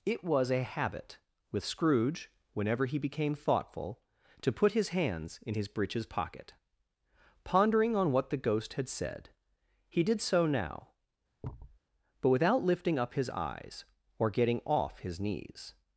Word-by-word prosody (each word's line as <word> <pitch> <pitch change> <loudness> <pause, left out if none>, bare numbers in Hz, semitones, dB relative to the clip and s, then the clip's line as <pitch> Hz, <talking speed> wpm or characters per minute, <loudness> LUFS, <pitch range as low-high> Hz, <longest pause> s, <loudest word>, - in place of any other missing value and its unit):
It 210 0 -1
was 140 -7 +2
a 130 0 +2
habit - - -5 0.3
with - - -3
Scrooge, 145 -1 +1 0.2
whenever 110 +6 +1
he 135 +3 -2
became 145 +1 -2
thoughtful, 145 - -2 0.4
to - - +2
put 210 -1 +4
his 220 -4 +1
hands 100 - -2
in 110 - -4
his 105 -2 -2
breeches 105 +2 -3
pocket. - - -7 0.9
Pondering 220 +4 +5
on 190 -6 +3
what 135 +1 +2
the 145 - -1
Ghost 110 -4 -1
had 135 -2 -4
said, - - -6 0.6
he 170 - +2
did 225 +3 +1
so 180 -8 +4
now, 135 - -2 1.3
but - - +5
without 170 - +5
lifting 175 -4 +2
up 120 +2 -3
his 135 -3 0
eyes, - - -7 0.3
or 110 - +2
getting 120 +3 +2
off 150 +1 0
his 90 -2 -7
knees. 100 -1 -6
135 Hz, 150 wpm, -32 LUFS, 115-175 Hz, 1.3 s, Pondering